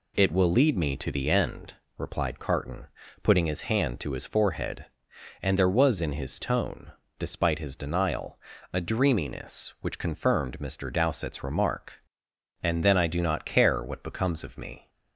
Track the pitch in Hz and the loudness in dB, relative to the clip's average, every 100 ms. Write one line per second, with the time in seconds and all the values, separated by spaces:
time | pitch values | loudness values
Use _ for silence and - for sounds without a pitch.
0 | _ - 95 85 90 92 156 110 76 67 | _ 2 2 4 4 4 4 2 -2 -2
1 | - 71 67 95 71 50 - - _ - | -2 -2 2 2 0 -4 -14 -20 _ -10
2 | 78 - 65 - - 87 - 57 - _ | -6 -4 -4 -4 -2 -2 -2 -12 -14 _
3 | - - - 90 82 76 - 107 73 60 | -20 -2 4 4 4 -2 0 0 0 -2
4 | 76 65 - 107 101 78 55 52 - _ | -4 -4 -2 0 0 0 -6 -8 -14 _
5 | _ - - - 95 95 92 101 139 95 | _ -20 -20 -4 0 4 4 4 2 2
6 | 82 71 67 - - 123 64 - - - | -2 -2 -4 -4 -2 -2 -2 -8 -16 -20
7 | _ _ 85 - 85 78 73 - 71 87 | _ _ -2 2 2 0 -4 -6 -2 0
8 | 95 58 50 - - - - 92 87 113 | 0 -2 -6 -14 -20 -20 -6 -4 0 2
9 | 139 110 71 50 50 - - - 90 - | 4 4 0 -8 -4 0 0 -2 -6 -2
10 | 85 76 135 101 65 - 69 - 67 80 | -4 0 2 2 -2 -4 -6 -4 -4 0
11 | 82 - 65 - 69 80 98 50 - - | 0 0 -4 -4 -2 0 0 -2 -10 -20
12 | _ _ _ _ _ _ 85 82 95 95 | _ _ _ _ _ _ -2 2 4 4
13 | 85 85 85 78 - - 107 60 60 71 | 2 0 0 -2 0 2 4 2 -4 -8
14 | 78 - 92 82 64 - - - _ _ | -8 -4 -2 -2 -8 -10 -12 -14 _ _
15 | _ | _